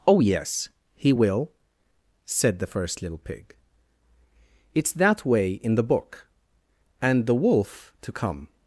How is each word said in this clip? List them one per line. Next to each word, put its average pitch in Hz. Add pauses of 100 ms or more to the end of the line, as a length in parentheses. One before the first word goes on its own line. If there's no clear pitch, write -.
"Oh, 196
yes, 95 (260)
he 139
will," 117 (720)
said 101
the 92
first -
little 82
pig. - (1200)
"It's -
that 196
way 104
in 113
the 113
book, - (720)
and 127
the 120
wolf 131 (100)
to 135
come." 76 (180)